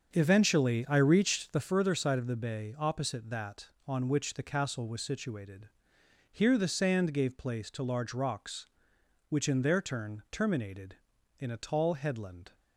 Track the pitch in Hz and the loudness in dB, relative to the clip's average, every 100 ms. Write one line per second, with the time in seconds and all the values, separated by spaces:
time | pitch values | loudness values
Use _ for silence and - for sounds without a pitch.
0 | _ 175 151 202 202 165 127 117 123 143 | _ 2 6 6 6 4 4 2 2 4
1 | 139 180 202 - - 147 - 185 190 165 | 8 6 4 -2 -2 -4 0 0 2 0
2 | 147 131 120 120 117 110 107 135 151 160 | 0 0 -2 -4 -4 -6 -8 -4 -4 -2
3 | 147 123 110 117 101 - - _ - 131 | -6 -6 -6 -8 -8 -12 -20 _ -6 -2
4 | 127 143 - - - 147 139 - 113 113 | 0 0 0 -8 -4 -2 -2 -4 -6 -6
5 | - 135 - 104 101 98 107 _ _ _ | -6 -6 -6 -10 -12 -16 -20 _ _ _
6 | _ _ _ - 214 262 185 - 190 185 | _ _ _ 2 4 4 2 2 2 4
7 | 175 143 131 - 131 117 104 - 123 123 | 2 2 -2 -2 -6 -6 -8 -6 -2 -2
8 | 117 123 135 104 - - - _ _ _ | -2 -2 -2 -4 -10 -14 -14 _ _ _
9 | _ _ _ 151 151 131 135 185 - 165 | _ _ _ -2 2 2 4 2 0 -6
10 | 107 107 - - 214 156 101 95 95 - | -6 -10 -14 -2 0 0 -2 -10 -14 -18
11 | _ _ _ _ 131 117 - 151 165 151 | _ _ _ _ -8 -8 -4 0 0 0
12 | 147 113 98 90 90 _ _ | -4 -4 -8 -12 -18 _ _